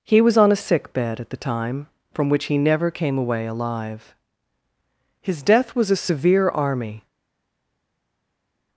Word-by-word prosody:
He 220 0 +5
was 230 0 +4
on 210 -1 +7
a 205 - +3
sick 170 -5 -2
bed 115 -3 -3
at 120 - -11
the 130 - -9
time, 125 +2 -5 0.3
from 145 -2 -1
which 145 0 +1
he 145 - -1
never 155 +4 +1
came 150 -5 -3
away 120 -3 -2
alive. 115 -1 -7 1.1
His 180 -8 -5
death 230 - +3
was 230 -5 0
a 195 -1 0
severe 180 +4 +3
army. 120 -8 -4
145 Hz, 150 wpm, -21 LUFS, 120-185 Hz, 1.1 s, on